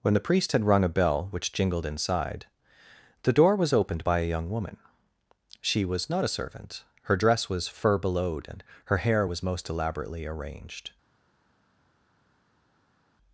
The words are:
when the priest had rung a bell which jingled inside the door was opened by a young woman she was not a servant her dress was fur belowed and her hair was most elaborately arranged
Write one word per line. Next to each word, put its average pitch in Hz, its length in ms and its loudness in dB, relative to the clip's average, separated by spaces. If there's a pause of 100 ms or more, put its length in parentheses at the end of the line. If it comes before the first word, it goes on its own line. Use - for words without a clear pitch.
when 107 140 2
the 101 120 0
priest 185 240 2
had 113 140 2
rung 101 180 6
a 90 60 4
bell 85 420 2
which - 220 -6
jingled 87 320 0
inside 76 640 -4 (760)
the 127 100 2
door 170 220 6
was 175 160 0
opened 95 340 0
by 87 160 2
a 85 100 0
young 82 200 -2
woman 107 280 -6 (840)
she - 240 -2
was 90 260 -4
not 170 160 -2
a 127 100 -2
servant - 500 -10 (200)
her 98 140 2
dress 110 320 2
was 90 180 -4
fur 104 300 0
belowed 90 500 -2
and - 160 -16 (220)
her 101 120 2
hair 107 280 2
was 90 180 -4
most 90 280 -4
elaborately 80 560 -4
arranged 76 680 -10 (2500)